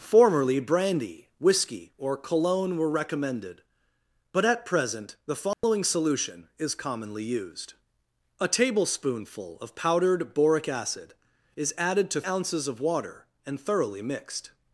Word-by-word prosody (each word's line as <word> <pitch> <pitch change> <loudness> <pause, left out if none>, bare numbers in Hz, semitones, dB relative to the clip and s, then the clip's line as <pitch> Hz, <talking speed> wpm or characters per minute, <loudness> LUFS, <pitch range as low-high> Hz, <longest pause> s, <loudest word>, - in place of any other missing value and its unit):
Formerly 150 - +7
brandy, 185 - -1
whiskey, 195 0 +2
or 135 0 -3
cologne 180 +5 0
were 160 -1 +1
recommended, 140 - -3 0.7
but 190 +2 +3
at 235 +1 +3
present 115 - -1
the 150 - -4
following 205 0 0
solution 140 - 0
is 155 -2 -2
commonly 105 -2 -7
used. 120 +2 -6 0.6
A - - +1
tablespoonful 145 - 0
of 115 0 -12
powdered 175 0 +2
boric 155 +1 +4
acid 125 -8 -4 0.4
is 150 0 -1
added 185 +3 +2
to 150 - -1
ounces 180 -5 -2
of 130 -3 -6
water 160 +3 -3 0.2
and 140 0 -7
thoroughly 105 - -1
mixed. - - -6
160 Hz, 125 wpm, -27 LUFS, 135-185 Hz, 0.7 s, Formerly